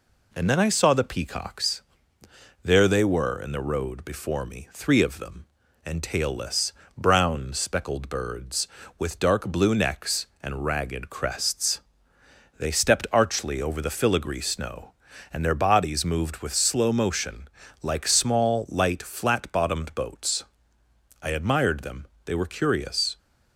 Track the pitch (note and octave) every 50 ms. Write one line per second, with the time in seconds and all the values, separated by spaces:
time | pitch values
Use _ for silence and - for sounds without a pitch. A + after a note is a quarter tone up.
0 | _ _ _ _ _ _ _ E2+ E2+ G2 C3 E3+ G#3 A3 G3 - - D#3 C#3 C3
1 | B2 - - F#2+ E2+ - - - - - - - - - - - _ _ _ _
2 | _ _ _ _ - - - - - - _ _ _ F2 F2+ G2 G2+ G2 G2+ G2+
3 | G#2+ G2+ F2+ E2 C#2 B1 A#1+ - G1+ C2+ C#2+ C#2+ C2+ C#2+ D2 C#2 C2+ C2 B1+ C2
4 | - - C#2+ - - D#2+ D2+ C#2 C2+ A#1 G#1+ B1+ C#2 - - - - - C#3+ A#2
5 | E2+ C2 - - A1 - - - - _ _ _ _ _ _ _ _ D#2 D#2+ E2
6 | D#2+ - - E2 D#2 C#2+ C2 A#1+ A#1 - - - - - - - - - _ -
7 | - F#2 F#2+ F#2 F2+ E2+ D#2+ C#2+ C2 B1+ C#2+ - - - - F2+ - - C#2+ C#2
8 | C2+ C2 C#2+ C2 B1 A#1+ A#1+ A#1+ B1+ C2 - - - _ - - - - _ _
9 | F2 E2+ - - - F2 G2 G#2+ - F#2+ E2 F2 F#2+ G#2+ A2+ A2 F2 C2 C2+ -
10 | - - - - - _ _ _ - C#2 C2+ C2+ C#2 D2+ D2+ D2 C#2 B1+ C2 B1+
11 | C2 - - - - B1+ B1+ - - - - - - - - - _ _ _ _
12 | _ _ _ _ _ _ - - _ _ _ - - D#2+ D#2 - - - A2+ -
13 | - - - A#2 A2+ - - - - D#2 C#2+ C2 C#2 D#2 D#2 D#2+ D2 C#2+ - -
14 | B2+ A2+ F#2+ E2 C#2+ D2 C#2 B1 - - - - - A#1+ A#1+ A1+ - - _ _
15 | _ _ - - - - - D2 E2 E2 D#2+ D2 F#2 F#2+ G#2 G#2+ F2+ D#2 D2+ D2
16 | D#2 E2+ E2+ E2 E2 D#2+ D#2+ - - D2 - - - - - B2 A2+ A#2 A#2 A#2
17 | A2+ G2 F2 - - - A1 A1 C2+ - _ - - - - _ - D#2+ D#2 D#2
18 | - - - - - A#2+ A#2 A#2 A#2 A2+ A2+ A2+ - - - F2+ F#2 F#2 F2+ -
19 | - - - - - A#2+ A#2 A#2+ - - - F2+ E2+ E2 D#2+ D#2+ D#2+ D#2 - -
20 | B1+ A#1 - _ - - - - - _ _ _ _ _ _ _ _ _ _ _
21 | _ _ - _ - D#2+ D#2 D#2 D#2+ G#2+ C3+ D#3 C#3 F#2 D#2+ C#2 C2+ B1+ B1+ C2
22 | C2 - _ _ _ - F2 E2+ E2+ - - - D#3 D3+ A2+ D2 C#2 - - -
23 | - - - _ _ _ _ _ _ _ _